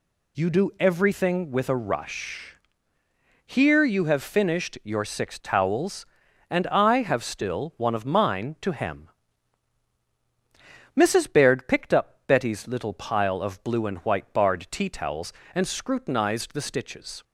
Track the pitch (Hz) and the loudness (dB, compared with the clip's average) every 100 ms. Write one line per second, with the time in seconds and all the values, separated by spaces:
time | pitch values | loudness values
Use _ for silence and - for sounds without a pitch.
0 | _ _ _ - 170 170 196 - 190 170 | _ _ _ -4 0 2 0 2 0 2
1 | 202 196 185 180 165 127 127 127 104 76 | 0 2 0 0 -2 -2 0 -2 0 -4
2 | - - - - - - _ _ _ _ | -4 -12 -12 -14 -16 -20 _ _ _ _
3 | _ _ _ _ _ - 285 302 294 190 | _ _ _ _ _ 2 4 6 4 2
4 | 156 143 - 208 196 170 170 - 104 107 | 2 0 2 0 2 0 -4 -12 -4 -4
5 | 104 - 113 - - 104 95 110 190 - | -4 -6 -6 -8 0 2 2 -2 -6 -10
6 | - _ _ _ _ 170 180 190 208 247 | -18 _ _ _ _ -4 0 2 4 2
7 | 202 127 - - 101 87 151 _ 117 113 | 0 -4 -4 -6 -4 -4 -8 _ -2 -2
8 | 123 190 185 95 120 156 202 139 92 71 | 0 0 2 -2 -6 -6 -8 -4 -6 -8
9 | 80 _ _ _ _ _ _ _ _ _ | -18 _ _ _ _ _ _ _ _ _
10 | _ _ _ _ _ _ - - _ - | _ _ _ _ _ _ -20 -20 _ 4
11 | 339 381 311 156 131 127 - 285 - 151 | 6 4 4 6 6 4 0 -4 2 0
12 | - _ - 131 120 104 - 120 113 95 | 0 _ 0 2 2 -6 -6 -6 -6 -8
13 | - 107 98 92 98 92 - 117 107 90 | -4 0 0 0 -4 -6 -4 -2 -2 -4
14 | 110 98 - 113 98 92 87 - 196 - | -2 -2 0 2 2 2 -6 -6 -6 -4
15 | 73 76 85 - - - 160 - - 254 | -6 -6 -10 -14 -8 -4 -4 -4 -6 -6
16 | - 123 104 113 - 147 - 131 - - | -2 0 0 -2 -6 -8 -6 -8 -8 -16
17 | - - _ | -16 -16 _